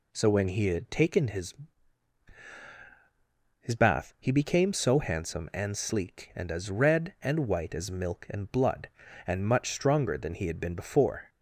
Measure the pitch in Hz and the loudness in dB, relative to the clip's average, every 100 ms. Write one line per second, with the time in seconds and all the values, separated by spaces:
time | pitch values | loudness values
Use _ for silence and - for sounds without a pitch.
0 | _ - 110 101 95 95 101 85 - - | _ 2 4 4 2 2 0 0 -4 2
1 | 160 202 127 95 87 - 143 _ _ _ | 2 4 0 -2 -8 -14 -20 _ _ _
2 | _ _ - - - - - - - - | _ _ -20 -20 -20 -18 -18 -20 -20 -20
3 | _ _ _ _ _ _ - 117 113 67 | _ _ _ _ _ _ -6 4 4 4
4 | - _ - 135 143 175 190 196 - 139 | -4 _ 0 0 2 2 2 2 2 2
5 | - 80 80 82 82 - 101 101 - 110 | 2 -4 -4 -8 -8 -6 -4 -4 -2 -2
6 | 92 - - - 87 82 107 98 143 165 | -2 -12 -14 -10 -6 -6 -4 2 2 2
7 | 165 _ 131 160 123 87 80 78 95 92 | -2 _ -4 -2 0 -2 -2 -6 -6 -4
8 | 90 85 - 104 95 123 127 - - _ | -4 -6 -8 -8 -4 0 0 -2 -12 _
9 | - - - 92 101 123 - - 139 151 | -20 -12 -4 -2 2 2 0 0 2 2
10 | 123 71 80 87 90 80 85 87 - 147 | 2 -2 -4 -4 -4 -4 -6 -6 0 4
11 | 110 - - _ | 4 0 -14 _